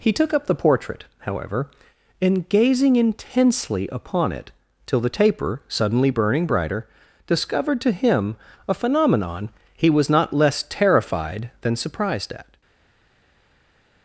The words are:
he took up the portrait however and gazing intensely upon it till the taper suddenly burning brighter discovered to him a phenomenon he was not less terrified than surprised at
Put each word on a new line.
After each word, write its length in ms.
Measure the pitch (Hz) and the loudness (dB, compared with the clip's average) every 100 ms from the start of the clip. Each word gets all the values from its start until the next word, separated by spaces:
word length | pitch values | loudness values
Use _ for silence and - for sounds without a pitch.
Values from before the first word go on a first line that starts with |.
he 100 | 226 | 0
took 220 | 214 311 | 0 0
up 140 | 285 - | 0 -2
the 80 | |
portrait 500 | 175 156 131 - - - _ | 0 2 2 -2 -14 -16 _
however 500 | - 98 85 104 143 _ _ _ _ _ | -8 -6 -6 -6 -6 _ _ _ _ _
and 300 | 185 190 175 | 0 0 0
gazing 460 | 202 247 254 277 | 2 2 2 4
intensely 920 | 247 233 208 - 254 254 226 - 98 98 | 4 2 -2 -4 2 2 2 -4 -4 -4
upon 400 | 123 - 180 135 | -8 -4 -2 -2
it 180 | 67 - _ _ _ - | -4 -12 _ _ _ -4
till 120 | 127 | -2
the 120 | 123 | -2
taper 500 | - 214 - 76 120 _ | 2 2 2 -6 -6 _
suddenly 420 | - 107 120 135 | -2 0 2 0
burning 400 | 117 107 139 170 | 2 0 0 0
brighter 400 | 107 78 101 - _ _ _ _ | -2 -2 -4 -8 _ _ _ _
discovered 540 | 170 - - 285 262 | -4 -2 -2 -2 0
to 100 | 262 | -2
him 460 | 180 247 139 101 110 - - | 0 2 2 0 -6 -16 -16
a 80 | - | -6
phenomenon 760 | 185 233 294 302 123 87 87 107 _ _ | -4 0 0 2 0 -2 -6 -10 _ _
he 140 | _ 160 | _ 2
was 200 | 151 143 | 2 2
not 240 | 151 165 | 2 2
less 300 | 143 147 - - | 2 2 0 -10
terrified 840 | - 202 143 - 85 78 98 120 _ | 0 2 2 2 -6 -6 -8 -12 _
than 120 | 120 | -4
surprised 560 | 117 - - 202 123 - | -4 -6 -6 -4 -4 -8
at 240 | - - _ _ _ _ _ _ _ _ _ _ _ _ _ _ _ | -14 -18 _ _ _ _ _ _ _ _ _ _ _ _ _ _ _